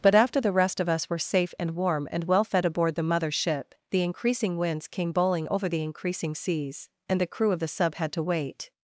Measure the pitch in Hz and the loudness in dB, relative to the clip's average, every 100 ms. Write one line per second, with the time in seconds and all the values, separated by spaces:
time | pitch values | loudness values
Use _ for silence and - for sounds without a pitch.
0 | 202 208 240 277 226 185 185 - 175 165 | 6 6 4 2 2 2 2 0 0 0
1 | - 170 - 185 175 - 170 165 185 151 | -2 -4 0 0 0 -2 -4 -2 0 0
2 | 147 175 170 185 214 190 190 165 165 156 | -2 -4 2 2 4 2 2 2 0 0
3 | 160 170 160 - 185 147 - _ _ 185 | 0 0 0 -2 -2 -2 -6 _ _ 0
4 | 175 175 233 247 196 170 170 156 - - | 0 0 -2 0 -2 0 0 -2 -6 -4
5 | 170 165 185 175 160 190 185 160 156 - | 0 2 2 0 0 -2 0 -2 -2 -4
6 | 180 180 160 156 - 160 139 135 - _ | -6 -4 -4 -4 -2 -2 -4 -8 -16 _
7 | - 185 180 - 220 170 160 - 170 156 | -2 0 0 0 0 0 -4 0 -2 0
8 | 156 170 156 170 139 - - _ | -4 -2 -2 -2 -2 -8 -18 _